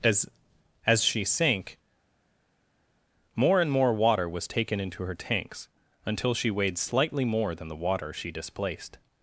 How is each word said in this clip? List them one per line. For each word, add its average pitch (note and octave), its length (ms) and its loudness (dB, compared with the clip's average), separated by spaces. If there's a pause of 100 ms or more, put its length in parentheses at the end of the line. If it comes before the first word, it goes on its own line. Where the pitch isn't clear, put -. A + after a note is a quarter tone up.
As A2 240 4 (560)
as A2+ 200 4
she G#2+ 200 0
sank, A2 540 0 (1600)
more F3 260 6
and D#3 120 2
more C3 200 4
water G#2+ 360 4
was E2+ 180 -4
taken A2 320 -2
into F#2+ 240 -6
her F#2 140 -4
tanks - 500 -4 (380)
until G#2+ 280 -2
she A#2 160 -2
weighed G2 300 0
slightly C#3 460 -2
more A2 320 0
than D#2+ 100 -10
the D#2+ 80 -8
water E2+ 380 -2
she - 180 -8
displaced. D#2+ 680 -8 (240)